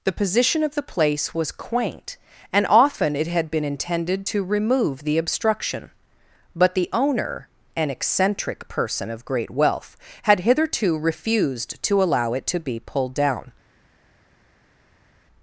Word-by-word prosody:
The 190 Hz, -, +1 dB
position 240 Hz, -, +2 dB
of 300 Hz, -2 st, -1 dB
the 295 Hz, -, -1 dB
place 155 Hz, -, 0 dB
was 160 Hz, -2 st, -1 dB
quaint, 240 Hz, +1 st, -5 dB, 0.3 s
and 205 Hz, 0 st, +4 dB
often 220 Hz, -, +5 dB
it 155 Hz, +3 st, -1 dB
had 170 Hz, -2 st, -1 dB
been 155 Hz, -1 st, 0 dB
intended 170 Hz, +6 st, -2 dB
to 205 Hz, -2 st, -1 dB
remove 210 Hz, -, 0 dB
the 150 Hz, +1 st, 0 dB
obstruction, 215 Hz, +7 st, -1 dB, 0.6 s
but 180 Hz, +2 st, +4 dB
the 185 Hz, -1 st, 0 dB
owner, 270 Hz, +2 st, -1 dB, 0.3 s
an 155 Hz, -3 st, 0 dB
eccentric 190 Hz, +9 st, -1 dB
person 115 Hz, -, -3 dB
of 115 Hz, +2 st, -9 dB
great 125 Hz, -4 st, -3 dB
wealth, 150 Hz, +4 st, 0 dB, 0.3 s
had 210 Hz, -4 st, +5 dB
hitherto 235 Hz, -, +2 dB
refused 160 Hz, -, -1 dB
to 200 Hz, -1 st, +3 dB
allow 120 Hz, -11 st, +1 dB
it 130 Hz, -, -4 dB
to 175 Hz, -1 st, 0 dB
be 125 Hz, -7 st, -5 dB
pulled 130 Hz, +1 st, -4 dB
down. 140 Hz, -3 st, -1 dB
175 Hz, 140 wpm, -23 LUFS, 150-210 Hz, 0.6 s, often